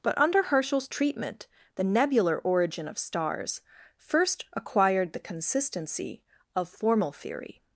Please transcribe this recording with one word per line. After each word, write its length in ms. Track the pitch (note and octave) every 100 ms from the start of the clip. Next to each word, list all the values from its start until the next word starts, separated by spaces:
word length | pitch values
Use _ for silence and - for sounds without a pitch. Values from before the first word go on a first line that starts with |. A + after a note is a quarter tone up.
But 140 | - -
under 260 | D#4 F#4+
Herschel's 440 | F#4 C4+ C4 C#4 C4
treatment 600 | - C#4+ - C#3+ - - _ _
the 80 | -
nebular 540 | F#3+ G#3 C#4+ C4 F3 D#3+
origin 500 | F#3 F3+ F3 - D3+
of 100 | -
stars 640 | - F3 D#3 - - - _ - - _
first 480 | - D#4 F4+ - -
acquired 600 | - A3 G#3+ F#3+ F#3+ F3+
the 60 | -
consistency 1040 | - E3 - C4+ C#4 F3+ D#3 - - - _ _ _
of 120 | F#3 F3
formal 440 | - A3 A3+ D#3+
theory. 500 | - - C#2+ - - _